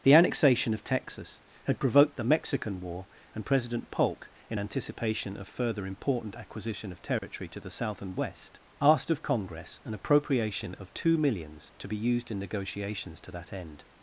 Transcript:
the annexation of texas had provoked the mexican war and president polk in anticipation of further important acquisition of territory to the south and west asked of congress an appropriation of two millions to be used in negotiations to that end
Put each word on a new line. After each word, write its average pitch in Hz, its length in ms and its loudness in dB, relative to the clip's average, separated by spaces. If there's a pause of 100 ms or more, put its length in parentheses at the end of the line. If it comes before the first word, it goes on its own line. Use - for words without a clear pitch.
the 139 120 10
annexation 139 580 6
of 107 100 -4
texas - 580 -4 (240)
had 131 140 0
provoked 143 380 6
the 123 60 -4
mexican 113 560 0
war 90 260 -6 (300)
and 107 100 -6
president 120 460 0
polk - 400 0 (180)
in 110 80 -2
anticipation 104 800 -4
of 98 120 -10
further 107 380 -2
important 110 500 -4
acquisition 107 560 -8
of 87 100 -12
territory 104 500 -4
to 104 100 -10
the 95 100 -10
south 107 320 -4
and 95 160 -6
west - 400 -6 (240)
asked 147 300 6
of 139 100 0
congress 92 600 -2
an 117 100 -4
appropriation 110 880 2
of 95 140 -12
two 165 220 2
millions 90 600 -2
to - 80 -10
be 104 100 -2
used 120 360 0
in 101 80 -2
negotiations 98 800 -6
to - 120 -12
that 85 200 -10
end 82 320 -10 (180)